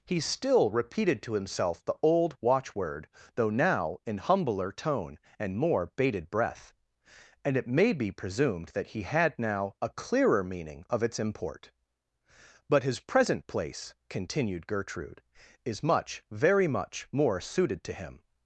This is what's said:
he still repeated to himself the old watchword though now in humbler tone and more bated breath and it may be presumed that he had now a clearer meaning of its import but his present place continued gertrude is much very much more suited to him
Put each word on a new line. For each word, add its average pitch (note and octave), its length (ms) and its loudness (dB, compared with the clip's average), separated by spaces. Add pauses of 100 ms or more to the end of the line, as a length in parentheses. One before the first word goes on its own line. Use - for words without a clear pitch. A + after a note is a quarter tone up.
he F3+ 120 0
still G3 520 2
repeated A#2+ 500 0
to A#2 120 -6
himself F#2+ 520 -2
the - 160 0
old E3 400 4
watchword G2 640 -2 (280)
though A2 160 2
now A2+ 520 0
in G#2+ 140 -6
humbler G#2 540 0
tone G2 480 -4 (180)
and G2 220 -4
more A#2+ 360 0
bated G#2+ 360 -2
breath - 420 -2 (720)
and C#3 100 2
it B2+ 120 0
may F#3 260 4
be A#2 180 -2
presumed G2 580 -2
that - 280 -6
he G#2 60 -4
had D#3 340 0
now G2+ 420 -2
a A2+ 120 -4
clearer A3 520 2
meaning E2+ 460 -10
of A2+ 140 0
its A#2 160 -2
import G#2+ 500 -6 (1000)
but C#3+ 140 6
his B2 180 -2
present F#3+ 460 2
place - 480 -6 (160)
continued F#2+ 560 -2
gertrude F2+ 560 -6 (440)
is A2 180 -4
much D3 480 0
very F3 360 4
much - 440 -4
more B2+ 280 2
suited A2 440 -2
to - 100 -10
him C#2 300 -12 (220)